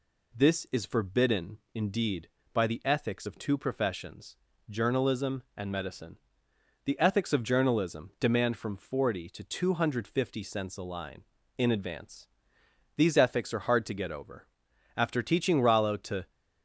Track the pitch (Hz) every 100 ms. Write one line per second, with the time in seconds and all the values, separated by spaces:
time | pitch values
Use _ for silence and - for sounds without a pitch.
0 | _ _ _ 117 143 160 - 123 - 120
1 | 98 110 127 101 85 107 _ 113 107 107
2 | 113 90 - _ _ 117 113 117 131 143
3 | - 98 104 - - 139 135 - 104 95
4 | 80 82 - - _ _ - 104 117 127
5 | 135 127 135 131 - - 101 98 95 -
6 | 85 87 _ _ _ _ _ _ - 139
7 | 175 202 - 135 117 127 131 117 90 80
8 | 80 _ 120 120 120 113 110 98 - 131
9 | 131 98 82 - - - 180 160 160 127
10 | 104 - 123 113 98 104 95 - 90 87
11 | 76 85 _ _ _ - 123 107 92 80
12 | - - - _ _ _ _ _ _ -
13 | 165 147 123 123 - 107 - 120 110 98
14 | 90 76 - - _ _ _ _ _ -
15 | 117 123 - 170 175 156 120 110 107 104
16 | - 98 85 _ _ _